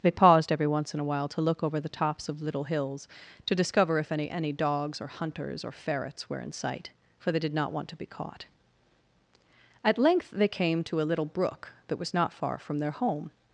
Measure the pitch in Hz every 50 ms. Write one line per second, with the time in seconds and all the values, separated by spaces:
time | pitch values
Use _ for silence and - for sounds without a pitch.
0 | - 175 175 - 196 180 165 160 156 - 160 151 151 147 147 151 151 - - 151
1 | 147 147 147 143 143 143 - - 160 160 165 - - 151 156 151 143 156 - -
2 | 165 151 151 - - - 147 151 156 151 147 139 147 147 165 151 139 135 139 143
3 | - _ - - - - - - - - 196 180 180 - - 208 190 160 165 156
4 | 151 - 160 151 147 - - 175 160 147 147 147 160 147 147 143 147 151 151 -
5 | - 139 - - 170 156 147 - 139 139 131 - - - 139 - - - 143 135
6 | - - - - - - 139 131 120 139 - - - 131 131 - - - _ _
7 | _ _ _ _ - 185 160 160 160 151 147 156 147 - - 151 151 - 160 -
8 | - _ - - - - - - - - _ _ _ _ _ _ _ _ _ _
9 | _ _ _ _ _ _ _ _ _ _ _ _ - _ _ _ - 220 214 233
10 | 254 320 359 359 - - - 196 208 202 - - 185 165 165 165 165 - - 160
11 | 156 151 165 156 156 156 - 180 185 - - - - - - - _ - 151 -
12 | 175 - - 175 170 - - - 156 135 - - - - 147 147 147 147 147 -
13 | 247 240 156 147 165 160 _ _ _ _